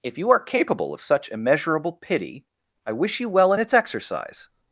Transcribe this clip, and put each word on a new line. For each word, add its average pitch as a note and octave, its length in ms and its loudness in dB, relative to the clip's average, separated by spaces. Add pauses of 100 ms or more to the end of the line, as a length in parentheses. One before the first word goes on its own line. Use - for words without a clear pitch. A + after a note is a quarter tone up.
If B2 140 -8
you G3+ 140 0
are A#3+ 80 6
capable - 540 -2
of - 80 -12
such - 280 0
immeasurable D3 680 0
pity, B2 520 -6 (400)
I A2 60 -4
wish D#3 280 -2
you A#3+ 80 -4
well F#3+ 240 6
in G3+ 80 2
its A3+ 160 0
exercise. - 720 -2 (240)